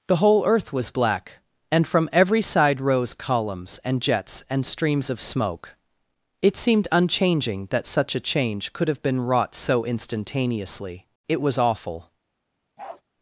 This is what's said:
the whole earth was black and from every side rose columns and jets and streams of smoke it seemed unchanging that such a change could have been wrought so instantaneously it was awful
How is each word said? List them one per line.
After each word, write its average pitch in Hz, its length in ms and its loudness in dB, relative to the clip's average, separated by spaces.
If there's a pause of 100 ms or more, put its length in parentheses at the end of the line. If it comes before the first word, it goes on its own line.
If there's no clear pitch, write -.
the 185 100 4
whole 208 280 4
earth 214 280 0
was 127 180 -4
black 110 500 -2 (320)
and 160 160 4
from 165 260 2
every 190 280 4
side 147 380 2
rose 131 340 0
columns 107 680 -4
and 127 180 -2
jets - 480 -2
and 135 160 -2
streams 147 440 -2
of 123 120 -4
smoke 95 540 -4 (680)
it 196 140 4
seemed 220 360 2
unchanging 160 800 0
that 123 160 -2
such - 280 -2
a 127 60 -2
change 113 520 -4
could 165 140 -2
have 151 160 -4
been 131 180 0
wrought 120 340 0
so 120 300 0
instantaneously 110 1200 -4 (200)
it 151 140 0
was 139 180 0
awful 107 520 -2 (1120)